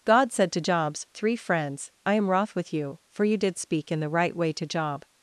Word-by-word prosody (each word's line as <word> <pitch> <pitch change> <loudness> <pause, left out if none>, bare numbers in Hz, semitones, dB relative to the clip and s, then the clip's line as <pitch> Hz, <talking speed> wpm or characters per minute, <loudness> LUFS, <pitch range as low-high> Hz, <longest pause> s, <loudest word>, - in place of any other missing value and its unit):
God 235 +3 +6
said 195 -7 +3
to 175 - 0
Job's 160 -3 0
three 220 +2 0
friends, 150 -10 -2
I 195 - +4
am 205 -2 +3
wroth 190 +3 +2
with 175 -1 -4
you, 150 -1 -4
for 210 - 0
you 215 +1 +4
did 200 -4 0
speak 155 -1 -3
in 165 - 0
the 155 - -2
right 170 +3 +2
way 170 -2 0
to 165 - -5
Job. 150 -3 -3
175 Hz, 240 wpm, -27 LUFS, 155-205 Hz, -, God